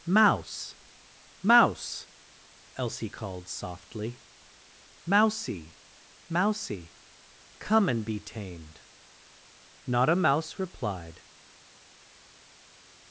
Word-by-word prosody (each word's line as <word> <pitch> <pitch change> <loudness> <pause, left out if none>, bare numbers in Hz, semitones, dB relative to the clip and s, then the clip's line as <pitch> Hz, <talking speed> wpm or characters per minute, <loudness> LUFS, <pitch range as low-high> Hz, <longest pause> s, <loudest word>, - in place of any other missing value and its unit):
'Mouse, 210 +4 +3 0.6
mouse!' 235 +4 +5 0.7
Elsie - - -4
called 90 -1 -9
softly. 105 +7 -7 0.8
'Mousie, 200 - +2 0.5
mousie, 170 - -1 0.7
come 215 -3 +4
and 115 -3 0
be 110 -2 -3
tamed!' 90 -7 -11 1.1
Not 125 +2 +3
a 165 - +6
mouse 160 -2 +2
replied. 100 - -6
120 Hz, 70 wpm, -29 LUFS, -, 1.1 s, a